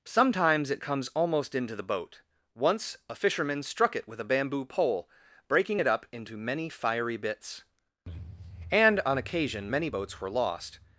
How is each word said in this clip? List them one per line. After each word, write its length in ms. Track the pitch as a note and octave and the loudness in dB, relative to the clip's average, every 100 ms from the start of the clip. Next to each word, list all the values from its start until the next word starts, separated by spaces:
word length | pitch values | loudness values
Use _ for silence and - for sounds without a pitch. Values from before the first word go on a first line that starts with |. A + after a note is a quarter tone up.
Sometimes 640 | - A3 C4 F#3+ E3 D#3 C#3 | 2 4 4 4 4 4 2
it 100 | C#3+ | -2
comes 280 | - C#3 B2+ | -2 -2 -2
almost 440 | D#3 E3+ D#3 C3 | 0 2 2 0
into 220 | C3 A#2+ | -4 -4
the 80 | G#2+ | -6
boat. 380 | G2 G2 E2 - _ _ _ | -2 -4 -4 -16 _ _ _
Once 420 | A2+ C#3+ G#3+ - - - | 0 2 2 -4 -10 -14
a 80 | |
fisherman 480 | A#2 G3+ - D3 C#3+ | 0 0 2 -2 -2
struck 320 | C3+ - A#3 | -6 0 0
it 120 | - - | 0 -6
with 120 | A2 | -10
a 60 | |
bamboo 400 | G#2+ C3 C#3 C#3 | 0 0 2 -4
pole, 420 | C3 - D3+ F#2+ - _ _ - _ | -4 0 2 0 -4 _ _ -20 _
breaking 320 | D3+ G3+ G#3 | 2 2 0
it 100 | C#3 | 2
up 180 | A2 - | 2 -2
into 260 | A#2+ A2 A2 | -12 -10 -6
many 320 | A2+ D3 E3 | -4 -4 -6
fiery 480 | - A#2 A#2 A#2+ A2+ | -2 -2 0 -2 -2
bits; 480 | G#2+ - - - _ _ _ _ - - - - - - - | -4 -6 -10 -14 _ _ _ _ -12 -12 -12 -14 -16 -14 0
and 300 | G3 A3 G3+ | 6 6 6
on 160 | C3 C3+ | 2 0
occasion 560 | - E3+ C#3+ G#2+ G2+ | 0 0 0 -2 -2
many 180 | C3+ D#3+ | -2 0
boats 340 | G2 G2+ - | -2 -4 -6
were 100 | F#2+ | -2
lost. 500 | A#2 A2 E2 - - - | 0 0 -2 -10 -16 -20